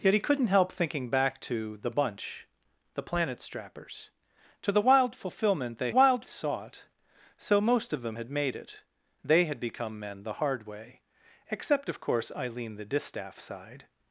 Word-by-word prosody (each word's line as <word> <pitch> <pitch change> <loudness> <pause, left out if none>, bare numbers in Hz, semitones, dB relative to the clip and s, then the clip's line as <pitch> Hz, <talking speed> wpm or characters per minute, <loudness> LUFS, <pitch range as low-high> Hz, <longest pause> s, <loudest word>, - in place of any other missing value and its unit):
Yet 195 0 +6
he - - +5
couldn't 275 +2 +2
help 190 -2 +5
thinking 150 -7 -2
back 135 +1 +2
to 110 -3 -4
the 120 +3 -4
Bunch, 120 -6 -2 0.5
the - - -4
Planet - - -1
Strappers. - - -10 0.5
To - - +2
the 210 +1 +5
wild 255 0 +6
fulfillment 185 - -1
they 125 - -1
wild 255 -1 +6
sought... - - -3 0.6
So 205 0 +4
most 235 -6 +2
of 140 - -2
them 115 -1 -5
had 115 +2 -8
made 145 -4 0
it. - - -12 0.4
They 170 +3 +6
had 150 -3 -5
become 115 -2 -5
men 100 -1 -9
the 110 -1 -6
hard 135 -7 -1
way. 110 +4 -13 0.5
Except, 280 -2 +1
of - - -5
course, 115 -2 -1
Eileen 120 -3 -6
the 105 - -8
distaff 145 +8 -3
side... - - -10
135 Hz, 170 wpm, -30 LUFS, -, 0.6 s, Yet